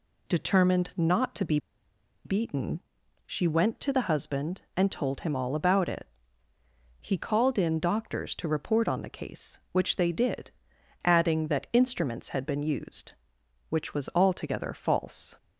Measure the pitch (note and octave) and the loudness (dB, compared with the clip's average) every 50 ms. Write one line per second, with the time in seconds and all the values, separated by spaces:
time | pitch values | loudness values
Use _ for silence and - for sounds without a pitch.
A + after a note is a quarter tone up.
0 | _ _ _ _ _ _ F3+ E3 - - - F#3+ F3+ F3+ F#3 F3+ F3+ - - - | _ _ _ _ _ _ 0 0 2 4 4 6 6 6 4 2 0 0 0 0
1 | E3 E3 F3 G#3+ C4 - _ - F3 - D3+ D3 _ _ _ _ _ _ _ _ | 2 2 4 2 0 -2 _ -6 -2 0 0 0 _ _ _ _ _ _ _ _
2 | _ _ _ _ _ - F#3+ G#3 A#3 - - C#3 A2+ D#2+ D3 E3+ _ _ _ _ | _ _ _ _ _ -2 -2 -2 -2 -2 -2 -4 -2 -2 -4 -6 _ _ _ _
3 | _ _ _ _ _ - - - F3+ E3 D3+ D#3+ F3 - - _ - C#4+ C4+ C4 | _ _ _ _ _ -12 -4 0 0 2 4 4 2 2 0 _ -4 0 0 0
4 | - - D#3 D3 - - C3+ C#3 C#3+ D#3+ F#3+ - _ _ _ - F#3+ G3 - - | 0 2 0 0 0 -2 -4 -4 -2 -4 -6 -8 _ _ _ 0 0 0 0 -2
5 | D3+ C3+ C#3 - - E3 D3 B2+ B2+ B2+ C#3 D#3 D3+ F3+ F#3+ G3 F3+ C3+ F#2+ - | -2 -2 -2 -2 -2 -2 -2 -2 -2 -2 -2 0 2 2 2 2 2 0 -4 -6
6 | - _ _ _ _ _ _ _ _ _ _ _ _ _ _ _ _ - - _ | -8 _ _ _ _ _ _ _ _ _ _ _ _ _ _ _ _ -20 -20 _
7 | - - G3 - - - G#3+ G#3+ B3 C4 C4 - F3 D#3+ D#3+ D#3+ D3+ E3+ G3 A3 | -4 -4 -4 -4 -2 -2 0 2 2 2 2 2 0 2 0 0 0 0 0 -2
8 | - - - G2 D#2+ - - - - D#3 D3+ D3 - - A3 A3+ A3+ - C3 B2 | -4 -4 -6 -6 -4 -6 -6 -6 -2 -2 -2 -4 0 0 0 2 2 0 -2 -4
9 | - - - - - - - - - - - - _ _ - F#3 F#3 - - - | -6 -10 -10 -10 -10 -10 -10 -14 -16 -16 -18 -20 _ _ 0 0 0 0 0 0
10 | F3+ F3 E3 F3 A#3+ A#3+ - - - - _ _ _ _ _ _ _ _ _ _ | 0 0 2 0 0 0 0 -4 -8 -16 _ _ _ _ _ _ _ _ _ _
11 | - F3 F3 E3+ E3 E3+ D#3+ D#3+ D#3 D3+ D#3 C#3 - _ - A#3+ B3+ B3+ - - | 2 4 4 4 4 4 2 2 2 0 0 -2 -2 _ 4 4 4 4 2 -2
12 | E3 C3 A#2 A2 - - - C#3 C3+ - C#3 C#3+ D3 D#3 D3 G#2 - - - - | -2 -2 -2 -6 -8 -6 -6 -4 -4 -2 -4 -2 0 -2 -2 -2 -4 -6 -8 -10
13 | - - - _ _ _ _ _ _ _ _ _ _ _ E3 D#3+ - - - D3 | -10 -10 -18 _ _ _ _ _ _ _ _ _ _ _ -2 -2 -2 -2 -6 -6
14 | C#3 - - E3+ F#3+ F#3+ F3+ - - - - - - - - - - - C#3+ - | -6 0 2 2 4 4 2 0 -4 -6 -4 -4 -4 -8 -8 -6 -2 0 0 0
15 | - - - - - - - _ _ _ _ | -2 -6 -8 -8 -8 -10 -12 _ _ _ _